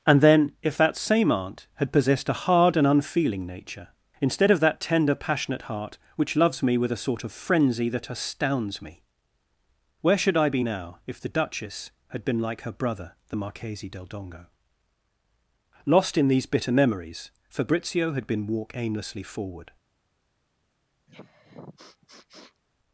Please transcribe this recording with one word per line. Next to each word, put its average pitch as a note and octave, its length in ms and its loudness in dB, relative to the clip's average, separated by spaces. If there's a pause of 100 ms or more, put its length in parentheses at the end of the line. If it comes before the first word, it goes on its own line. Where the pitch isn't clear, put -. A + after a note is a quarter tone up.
and C#3+ 160 8
then, D3+ 320 8 (100)
if D3 140 -2
that - 200 2
same G#3+ 340 2
aunt F#2+ 440 -4
had - 160 -2
possessed C3+ 360 2
a C3+ 60 -2
hard F3 420 4
and D3 120 4
unfeeling C#3+ 580 0
nature, F2+ 440 -14 (300)
instead C#3+ 300 2
of F#3+ 100 4
that D#3 200 2
tender D#3 360 2
passionate - 480 -6
heart G#2 340 -10 (180)
which - 200 -2
loves E3 280 2
me B2 140 2
with A#2+ 140 0
a A#2+ 60 -4
sort A#2+ 260 -4
of A2 80 -8
frenzy B2+ 580 0
that A2+ 200 -6
astounds B2+ 720 -6
me? - 220 -18 (1000)
Where F#3 160 4
should F3 200 2
I D3+ 120 2
be C3 160 0
now F#2+ 460 -4
if B2 140 -10
the - 80 -10
duchess - 640 -8 (180)
had A2 140 -10
been A#2+ 160 0
like A2+ 220 -6
her A#2 100 -8
brother, G#2 420 -6 (160)
the A2 60 -8
Marchese G#2 540 -8
del F#2 180 -14
Dongo?" F2 400 -14 (1400)
Lost F3 300 4
in C#3+ 120 4
these C3 180 2
bitter - 260 -2
memories, G2+ 580 0 (180)
Fabrizio E3 640 -2
had C3 140 -6
been G#2+ 200 -4
walk A2 280 -6
aimlessly G#2+ 480 -6
forward. F2+ 480 -10 (3250)